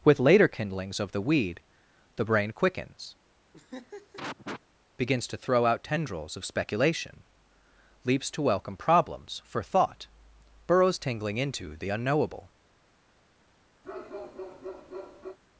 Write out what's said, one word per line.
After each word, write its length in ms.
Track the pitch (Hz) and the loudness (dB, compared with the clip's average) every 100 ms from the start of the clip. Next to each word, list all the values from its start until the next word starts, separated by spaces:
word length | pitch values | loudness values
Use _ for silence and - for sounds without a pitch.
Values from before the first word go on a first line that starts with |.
With 160 | 151 143 | 6 6
later 280 | 131 202 180 | 8 8 6
kindlings 520 | - 104 95 95 92 | 2 -6 -6 -6 -6
of 120 | 101 | -4
the 100 | 101 | -2
weed 400 | 110 160 95 85 _ _ _ _ _ | 2 2 0 -6 _ _ _ _ _
the 100 | - | -6
brain 280 | 110 110 104 | 0 2 0
quickens, 640 | - 185 - - - - - _ _ _ 165 _ 254 - 403 _ - 294 - - - _ _ _ - | 0 -2 0 -12 -16 -20 -20 _ _ _ -20 _ -18 -16 -20 _ -12 -10 -10 -10 -10 _ _ _ -6
begins 280 | 123 127 - | -2 -2 -4
to 100 | 107 | -10
throw 280 | - 123 117 | 0 2 4
out 180 | 117 | 0
tendrils 520 | - 156 143 87 76 98 | -2 -4 -4 -8 -10 -10
of 80 | - | -6
speculation, 800 | - 90 107 147 165 - - _ _ _ _ _ _ _ _ | -4 -2 2 2 0 -10 -16 _ _ _ _ _ _ _ _
leaps 260 | 123 131 - | 0 0 -2
to 100 | - | -2
welcome 360 | 139 95 - 98 | 0 0 -4 -6
problems 640 | - 170 151 67 - - | 4 4 4 -8 -12 -16
for 200 | _ 120 | _ -6
thought, 440 | - 190 165 - - - - - - - - | 0 2 2 -2 -20 -20 -20 -20 -20 -18 2
burrows 320 | 180 185 175 | 4 4 2
tingling 380 | 135 113 104 107 | -6 -4 -4 -2
into 380 | 139 - 85 76 | -4 -6 -10 -8
the 140 | 90 | -4
unknowable. 640 | 107 127 151 107 - - _ _ _ _ _ _ _ _ _ _ _ _ _ - - - 202 - - 190 - - - - 185 190 - 370 370 _ | -2 0 0 0 -4 -16 _ _ _ _ _ _ _ _ _ _ _ _ _ -16 -14 -14 -14 -14 -14 -14 -12 -14 -14 -14 -14 -14 -16 -16 -18 _